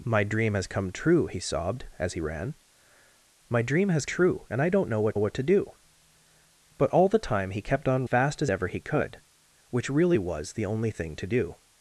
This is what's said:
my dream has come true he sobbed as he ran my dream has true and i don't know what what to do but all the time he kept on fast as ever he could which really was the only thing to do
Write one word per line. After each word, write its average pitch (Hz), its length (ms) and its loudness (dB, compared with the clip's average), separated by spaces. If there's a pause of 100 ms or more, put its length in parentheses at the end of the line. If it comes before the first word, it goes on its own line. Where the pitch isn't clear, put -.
my 110 200 2
dream 107 320 0
has 95 100 0
come 98 260 -4
true 156 360 2
he - 120 -8
sobbed 85 460 -4 (140)
as 87 140 -2
he 90 80 -4
ran 80 340 -6 (960)
my 120 120 2
dream 151 280 2
has 160 180 0
true - 460 2
and 117 100 -2
i 165 80 2
don't 190 200 2
know 107 120 0
what 107 180 2
what 104 180 0
to 127 60 -2
do 175 300 2 (1040)
but - 140 2
all 180 180 4
the 220 100 2
time 98 340 -2
he 98 100 -4
kept 139 260 -2
on 131 200 0
fast 127 380 0
as 143 100 0
ever 92 200 0
he 98 100 -6
could - 400 -2 (520)
which 123 180 -2
really 165 300 4
was 85 340 -4
the 110 120 -2
only 110 260 0
thing 78 260 -8
to 98 100 -8
do 110 300 -2 (240)